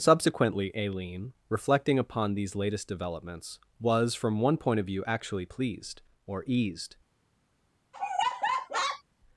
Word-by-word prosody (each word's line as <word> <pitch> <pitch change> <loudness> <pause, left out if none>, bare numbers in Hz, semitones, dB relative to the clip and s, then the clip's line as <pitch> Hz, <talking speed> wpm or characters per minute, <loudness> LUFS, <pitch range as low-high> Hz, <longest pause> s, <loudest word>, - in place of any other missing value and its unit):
Subsequently 130 - +5
Aileen, 95 +1 -5
reflecting 140 +5 +3
upon 110 -4 0
these 100 0 -4
latest 100 0 -2
developments, 85 -3 -8 0.2
was 115 0 +3
from 115 -1 0
one 140 +6 +5
point 125 -7 +2
of 100 - -2
view 95 0 -3
actually 110 -5 -2
pleased 105 +4 -6 0.2
or 95 -1 -7
eased. 115 -10 -1
105 Hz, 110 wpm, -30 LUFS, 95-120 Hz, 0.2 s, Subsequently